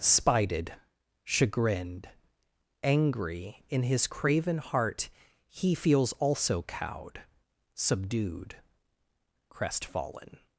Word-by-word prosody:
Spited, - - +5 0.5
chagrined, 95 -5 0 0.7
angry, 105 - 0
in 130 -3 0
his 125 -1 +3
craven 160 +3 +1
heart 125 -8 -2 0.4
he 185 -2 -1
feels 140 -6 +3
also 140 - +1
cowed, - - -9 0.5
subdued, 95 -2 -2 0.9
crestfallen. - - -6
120 Hz, 75 wpm, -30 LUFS, 95-145 Hz, 0.9 s, Spited